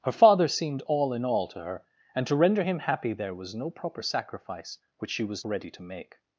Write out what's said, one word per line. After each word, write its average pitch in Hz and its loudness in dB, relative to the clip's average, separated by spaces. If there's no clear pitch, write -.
Her 131 0
father 185 8
seemed 143 -2
all 143 0
in 120 -2
all 110 0
to - -14
her, 87 -8
and 127 0
to 147 2
render 185 4
him 175 0
happy 127 -2
there 101 -4
was 92 -10
no 131 -6
proper 170 -8
sacrifice - -8
which 107 -8
she - -4
was 104 -6
ready 95 -4
to - -16
make. 87 -14